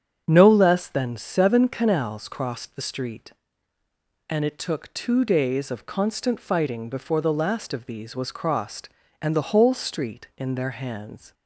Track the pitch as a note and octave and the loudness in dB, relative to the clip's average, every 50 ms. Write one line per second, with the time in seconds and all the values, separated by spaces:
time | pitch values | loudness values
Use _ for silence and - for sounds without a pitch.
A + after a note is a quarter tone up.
0 | _ _ _ _ _ - D#3+ E3+ F#3+ G#3+ A3 G#3 G3 F3 F3+ F3+ - - - C#3 | _ _ _ _ _ 4 8 10 10 10 10 8 6 6 4 2 0 -4 -4 -2
1 | C3 A#2+ A#2+ A2+ - - - G3 F#3 G3 A3+ A#3+ B3 B3 - - A#3 A3 G3 D3+ | -2 -2 -6 -8 -10 -4 0 2 2 4 4 4 2 2 0 0 2 2 2 2
2 | B2 G#2+ G#2+ G#2 - - - - C3+ B2 A#2 - - _ _ - A#2 - - - | 0 -4 -6 -8 -12 -14 -8 -6 -6 -6 -6 -10 -14 _ _ -12 -12 -10 -6 -6
3 | B2+ A#2+ A2 - _ - - _ _ _ _ _ _ _ _ _ _ _ _ _ | -6 -6 -8 -12 _ -20 -20 _ _ _ _ _ _ _ _ _ _ _ _ _
4 | _ _ _ _ _ - D#3+ D3+ D3+ D3 D3 - - - E3 C#3+ - - _ - | _ _ _ _ _ -6 -4 -2 -2 -4 -4 -6 -6 -4 -4 -6 -6 -12 _ -8
5 | - - A#3+ B3+ B3+ A3 G3 D#3 C3+ B2+ C3 C3+ C#3+ - B2+ A2+ _ - - G3 | -2 0 2 2 2 2 2 2 2 2 0 -2 -2 -4 -8 -10 _ -8 -4 -2
6 | G3 A3 G#3+ - - B3 A#3 - - - F#3+ E3+ D#3 C3 A#2+ A2+ A2+ A#2 B2 C3 | -2 -2 -2 -2 -4 -4 -4 -4 -4 -2 -2 0 0 -2 -4 -8 -8 -8 -8 -10
7 | - - D#3+ D#3 D#3 D#3+ D3+ D3+ D#3 F#3 A3+ G#3+ - - - B2 A#2 - A#2 G#2+ | -4 -2 -2 0 0 0 0 0 -2 -2 -4 -6 -6 -8 -8 -8 -8 -10 -10 -10
8 | A2 A2+ - B2+ B2+ - - - - E3 D3 A#2 G#2 - - - - - _ _ | -10 -10 -8 -8 -8 -8 -8 -6 -4 -2 -2 -2 -4 -8 -14 -18 -18 -20 _ _
9 | _ _ _ _ - D#3 D#3 D#3 C#3+ - - G#3+ A#3 B3+ B3+ - - - - E3+ | _ _ _ _ -4 -2 -2 -2 -2 2 4 4 4 4 2 -2 -8 -10 -6 -6
10 | C#3+ A2+ G2+ - - _ _ _ C3+ C3 C3 B2+ B2+ C3 A#2+ A2+ C3 B2+ A2+ G#2 | -6 -6 -8 -12 -20 _ _ _ -6 -4 -4 -4 -4 -6 -6 -6 -8 -8 -8 -8
11 | G#2+ G#2+ - - - - _ _ _ | -10 -14 -16 -18 -20 -20 _ _ _